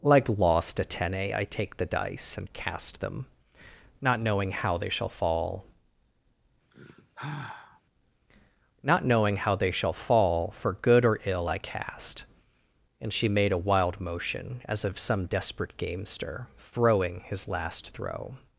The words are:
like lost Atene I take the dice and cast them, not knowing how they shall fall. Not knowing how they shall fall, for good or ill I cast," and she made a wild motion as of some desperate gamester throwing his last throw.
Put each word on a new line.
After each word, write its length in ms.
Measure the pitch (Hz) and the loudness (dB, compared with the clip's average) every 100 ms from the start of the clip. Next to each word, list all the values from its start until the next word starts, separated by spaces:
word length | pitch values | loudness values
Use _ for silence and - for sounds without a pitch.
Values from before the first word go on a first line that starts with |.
like 240 | 143 143 120 | 8 6 6
lost 500 | 101 90 82 - - | 2 4 4 2 0
Atene 540 | - - 87 95 98 | -2 -2 -2 -2 -4
I 100 | 104 | -4
take 340 | 104 - 104 - | -4 -6 -8 -4
the 80 | |
dice 520 | 90 92 95 - - - | -4 -2 -4 -2 -2 -2
and 140 | - | -8
cast 480 | - - - - - | -8 -8 -2 -2 -2
them, 240 | 98 98 131 _ _ _ - - - _ | -8 -8 -12 _ _ _ -20 -20 -20 _
not 180 | 135 120 | 0 0
knowing 320 | 113 101 95 | 0 0 -2
how 260 | - 104 87 | -2 -2 -2
they 120 | 98 | -2
shall 200 | - 98 | -4 -6
fall. 560 | - 85 82 85 95 - _ _ _ _ _ _ _ _ _ _ - - - _ - 147 147 120 - - _ _ _ _ _ _ _ _ _ _ _ | -2 -2 0 -2 -8 -14 _ _ _ _ _ _ _ _ _ _ -20 -20 -20 _ -12 -8 -8 -10 -12 -18 _ _ _ _ _ _ _ _ _ _ _
Not 200 | 135 175 | 0 0
knowing 340 | 127 117 104 98 | 4 4 4 2
how 180 | - 98 | 0 2
they 160 | 92 | 0
shall 220 | - 92 | 0 -2
fall, 580 | - - 117 92 85 87 | -4 2 4 4 2 -2
for 220 | - 107 | -4 -6
good 300 | 98 123 120 | 0 4 6
or 160 | 120 107 101 | 6 0 -2
ill 220 | 90 85 | -2 -2
I 100 | |
cast," 680 | 95 - - - - - - - _ _ _ _ _ _ _ | -4 -6 -8 -8 -4 -4 -4 -12 _ _ _ _ _ _ _
and 100 | 110 | -4
she 160 | - 113 | 0 2
made 260 | 101 101 | 4 2
a 100 | 90 | 2
wild 360 | 95 98 90 - | 2 2 2 -2
motion 600 | 90 85 - - 92 123 | -6 -4 -6 -6 -8 -10
as 200 | - 110 | -4 0
of 140 | 101 - | 0 4
some 260 | - 107 | 4 4
desperate 500 | 90 95 - - 85 - | 0 0 0 0 -8 -6
gamester 680 | 85 90 98 - - 92 127 - | -6 -4 -2 -2 -2 -8 -12 -18
throwing 640 | - 120 117 104 90 90 | -10 2 4 4 2 -4
his 260 | - 98 - | -6 -4 -2
last 440 | 90 85 - - | -2 0 -2 -4
throw. 460 | - 95 - - 131 _ | -8 -8 -6 -10 -14 _